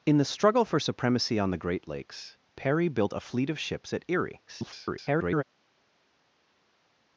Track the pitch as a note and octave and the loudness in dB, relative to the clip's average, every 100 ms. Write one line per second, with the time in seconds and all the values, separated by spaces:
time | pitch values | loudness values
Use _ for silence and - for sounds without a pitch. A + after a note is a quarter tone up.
0 | - D3 C#3 - G#3 A#3+ A3+ D#3+ - - | 6 4 4 4 4 6 2 2 0 0
1 | B2 B2 - G#2+ G2 F2 F2 F2+ - C#2+ | 0 2 2 0 2 0 -2 -4 -4 -10
2 | - - - - _ - C3+ D#3 F3 A#2 | -10 -16 -18 -20 _ -6 0 0 0 2
3 | G2+ - - A#2+ C#3 D#3 - - - G#2+ | 0 -2 -4 -2 -2 -4 -6 -8 -6 -8
4 | - F3 G#2+ - _ - - - - - | -2 -2 -2 -8 _ -12 -12 -8 -8 -6
5 | - D3+ F2 D3+ - _ _ _ _ _ | -2 0 2 0 -2 _ _ _ _ _
6 | _ _ _ _ _ _ _ _ _ _ | _ _ _ _ _ _ _ _ _ _
7 | _ | _